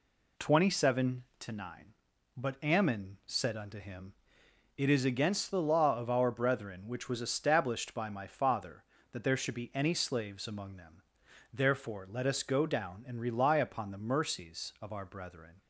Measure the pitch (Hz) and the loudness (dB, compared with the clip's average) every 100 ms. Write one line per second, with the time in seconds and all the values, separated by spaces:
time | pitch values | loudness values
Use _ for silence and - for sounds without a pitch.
0 | _ _ _ _ - 151 190 - 139 127 | _ _ _ _ 4 6 6 4 4 4
1 | 131 127 - _ - 107 92 80 73 _ | 0 -2 -12 _ -10 -8 -10 -12 -20 _
2 | _ _ _ - 131 131 151 175 180 110 | _ _ _ -6 -6 -4 2 4 4 2
3 | 95 101 - - 123 107 104 104 101 92 | -6 -12 -6 -2 0 -2 -8 -10 -10 -12
4 | 95 - _ _ _ _ _ - 139 143 | -12 -18 _ _ _ _ _ 0 4 4
5 | 131 123 156 202 - 190 151 165 151 120 | 4 2 2 0 -2 0 2 6 4 4
6 | 120 123 123 113 120 123 101 92 101 123 | 0 2 2 4 2 2 -4 -10 -8 -8
7 | - 117 120 - 143 160 139 113 - - | -4 -4 -2 0 4 4 4 -4 -4 -6
8 | 110 101 98 - 135 113 87 73 _ _ | -6 -6 -10 0 2 2 -2 -16 _ _
9 | _ 123 131 131 - 117 120 139 147 170 | _ -2 2 2 0 -4 -6 0 0 0
10 | - 123 104 98 - 104 98 95 82 78 | 0 -2 -4 -8 -8 -8 -10 -12 -18 -20
11 | _ _ _ - _ 113 139 135 - 104 | _ _ _ -20 _ 2 2 2 -4 -10
12 | 95 117 131 135 - 135 151 135 92 98 | -8 -2 -2 -2 0 2 2 0 -4 -10
13 | 123 120 120 113 135 156 123 - 101 101 | -10 -4 -2 2 4 4 0 -4 -8 -6
14 | 110 139 160 - 82 82 - - 104 104 | -2 0 0 -6 -10 -12 -12 -12 -10 -8
15 | 95 98 90 85 82 90 | -8 -10 -12 -14 -20 -20